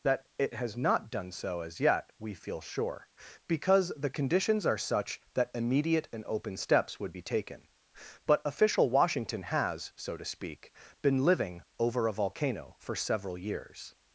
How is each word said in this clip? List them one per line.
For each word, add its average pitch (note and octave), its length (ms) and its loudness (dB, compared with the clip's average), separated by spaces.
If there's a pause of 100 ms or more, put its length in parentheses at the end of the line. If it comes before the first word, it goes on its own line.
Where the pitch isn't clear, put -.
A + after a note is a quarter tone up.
That C3+ 240 0 (120)
it B2+ 160 0
has A2 200 -4
not D3+ 360 0
done F#2 200 -4
so F2+ 300 -4
as E2 180 -8
yet, A#2+ 380 2
we A2 160 -6
feel F#2 260 -6
sure; F#2+ 480 -4 (400)
because F3 480 2
the C#3 140 -2
conditions F3+ 560 0
are A#2 120 2
such - 440 -2 (140)
that B2 180 2
immediate C#3+ 580 2
and A2 140 -8
open G#2 320 -4
steps - 420 2
would F#2 140 -4
be F2 100 -10
taken. - 460 -4 (600)
But D3 180 6
official D3+ 460 4
Washington C3 520 2
has, F2+ 540 -2
so E2+ 200 -6
to D#2+ 80 -10
speak, - 480 -10 (300)
been C3+ 220 4
living G#2 380 2 (180)
over A#2 260 2
a G#2+ 60 0
volcano G2 640 -2
for - 160 -8
several G2 440 -2
years." - 580 -8 (180)